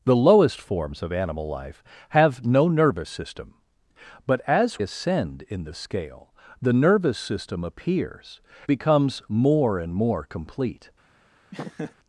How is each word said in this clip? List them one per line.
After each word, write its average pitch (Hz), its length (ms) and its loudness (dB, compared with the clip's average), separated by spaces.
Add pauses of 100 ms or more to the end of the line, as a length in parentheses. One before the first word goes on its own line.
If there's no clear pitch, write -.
The 127 100 6
lowest 156 440 6
forms 78 440 -6
of 82 80 -6
animal 80 360 -4
life 69 360 -12 (260)
have 147 360 2
no 131 220 4
nervous 151 420 0
system, - 440 -14 (720)
but 127 220 0
as 202 340 0
ascend 98 680 -4
in 90 160 -6
the 78 100 -12
scale 76 540 -10 (340)
the 120 120 2
nervous 160 440 2
system 95 460 -8
appears, - 760 -6 (260)
becomes 143 600 2
more 123 500 2
and 85 160 -6
more 101 300 0
complete. - 640 -8 (1200)